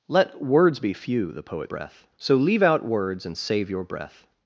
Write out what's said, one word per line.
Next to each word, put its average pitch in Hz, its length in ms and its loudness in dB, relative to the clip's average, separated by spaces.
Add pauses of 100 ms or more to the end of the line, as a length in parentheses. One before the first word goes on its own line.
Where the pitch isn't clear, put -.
"Let - 340 0
words 147 380 4
be 98 160 -2
few," 113 380 -4
the 76 100 -10
poet - 280 -8
breath, - 520 -12
So - 200 2
leave 190 260 2
out 160 220 4
words 95 420 -4
and 82 100 -8
save 104 340 -2
your 95 140 -4
breath. 80 420 -12 (200)